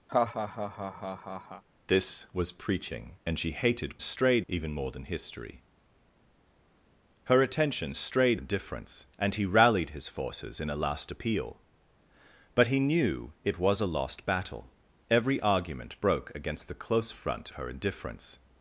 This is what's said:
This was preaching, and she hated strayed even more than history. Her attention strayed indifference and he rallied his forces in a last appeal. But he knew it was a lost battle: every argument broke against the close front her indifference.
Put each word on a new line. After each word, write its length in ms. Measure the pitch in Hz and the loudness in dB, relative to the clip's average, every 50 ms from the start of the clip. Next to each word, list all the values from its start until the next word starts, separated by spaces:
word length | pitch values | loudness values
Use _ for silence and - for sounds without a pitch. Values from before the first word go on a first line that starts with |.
| _ _ - 123 120 113 - 113 107 104 - 117 104 101 101 110 98 98 95 - 98 95 95 92 - 98 95 92 - - 95 95 _ _ _ _ _ | _ _ 2 2 2 2 -2 -6 -6 -6 -6 -6 -8 -8 -6 -8 -8 -8 -8 -8 -10 -10 -10 -10 -12 -12 -12 -12 -12 -14 -18 -18 _ _ _ _ _
This 380 | - 92 95 - - - - - - - | 4 4 4 6 4 2 0 -2 -4 -2
was 180 | 92 87 - | -2 -2 -2
preaching, 640 | - - - - 98 85 - - 69 55 57 60 - - _ | -2 -6 -2 -2 -2 -2 -2 -6 -8 -10 -10 -14 -18 -8 _
and 100 | 85 82 | -4 -2
she 140 | - - 82 | -2 -2 -4
hated 480 | 76 - - 120 123 - - - - - | -4 0 0 0 0 0 -4 -8 -6 -4
strayed 480 | - - - - 131 127 127 117 95 | -4 -4 0 2 2 4 4 2 0
even 260 | - - 85 78 78 76 | -2 -4 -4 -4 -4 -4
more 180 | 73 67 65 | -4 -4 -4
than 140 | 65 67 67 | -6 -8 -8
history. 580 | 71 85 78 - - - - 58 53 - - _ _ _ _ _ _ _ _ _ _ _ _ _ _ _ _ _ _ _ _ _ _ _ _ _ _ _ _ _ _ _ _ _ | -6 -6 -4 -4 -6 -8 -10 -12 -14 -14 -18 _ _ _ _ _ _ _ _ _ _ _ _ _ _ _ _ _ _ _ _ _ _ _ _ _ _ _ _ _ _ _ _ _
Her 180 | - - 131 135 | 4 4 4 4
attention 500 | 127 - 160 156 147 - - - 69 - | 4 2 0 0 0 0 -4 -4 -4 -4
strayed 480 | - - - - 131 127 123 117 | -2 -2 0 4 4 6 6 4
indifference 720 | - 67 67 98 95 - - - 57 - - - - - _ _ - | 2 0 -2 -2 -2 -2 -6 -10 -10 -8 -10 -10 -10 -12 _ _ -2
and 160 | 101 101 98 | 0 0 0
he 100 | 107 101 | 0 -2
rallied 460 | 92 92 110 117 120 110 95 82 73 | 4 8 8 8 8 6 4 0 -2
his 180 | 73 76 - - | -4 -6 -6 -6
forces 500 | - - 67 62 - - - 57 57 - | -4 -4 -6 -6 -6 -8 -10 -10 -8 -6
in 100 | 80 73 | -4 -4
a 80 | 73 | -2
last 320 | 73 76 73 76 - - - | -2 -2 -2 -2 -4 -6 -8
appeal. 520 | 82 - - 113 110 90 62 - - - _ _ _ _ _ _ _ _ _ _ _ _ - - - - - _ _ | -8 -6 -2 -2 -2 -2 -2 -6 -10 -16 _ _ _ _ _ _ _ _ _ _ _ _ -20 -20 -20 -20 -20 _ _
But 140 | 123 120 110 | 4 4 6
he 120 | 135 135 | 6 2
knew 520 | 135 139 156 170 147 98 69 62 58 58 - _ _ | 2 4 4 4 2 2 0 -2 -6 -12 -16 _ _
it 140 | 101 95 87 | -2 0 4
was 200 | 87 98 104 98 | 4 4 4 4
a 80 | 107 | 2
lost 380 | 92 80 71 67 67 - - - | 0 0 0 -2 -2 -6 -6 -2
battle: 460 | - 95 90 90 - 80 57 - - _ _ _ _ _ _ _ _ | -2 -2 -2 -2 -6 -10 -12 -12 -16 _ _ _ _ _ _ _ _
every 280 | 117 120 113 131 135 - | 2 4 4 2 0 2
argument 600 | - 104 98 92 87 82 73 64 60 - - _ | 4 4 4 4 2 -2 -8 -10 -10 -14 -8 _
broke 320 | - 98 85 67 - - - | 2 4 4 2 0 -8 -12
against 340 | 73 - 80 76 - - - | -6 -4 -4 -4 -6 -8 -12
the 120 | 76 - | -12 -12
close 300 | - - 113 113 110 - | -2 0 0 0 2 -2
front 420 | - - - 80 62 - - - - | -8 -4 -4 -4 -4 -4 -8 -12 -10
her 140 | - 65 | -8 -8
indifference. 720 | 62 62 67 - 101 - - - 65 55 - - - - - _ _ _ _ | -8 -8 -2 -4 -4 -4 -4 -10 -10 -8 -8 -10 -10 -10 -12 _ _ _ _